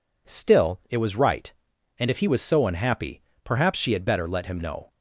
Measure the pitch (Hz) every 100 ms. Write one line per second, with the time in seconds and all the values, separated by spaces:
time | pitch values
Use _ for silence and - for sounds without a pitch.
0 | _ _ - - - 196 82 90 _ 120
1 | 110 101 131 69 - _ _ _ _ _
2 | 123 - 202 127 - 156 107 87 123 117
3 | 71 - _ _ - 120 180 - - 98
4 | 98 95 85 90 90 90 82 71 - _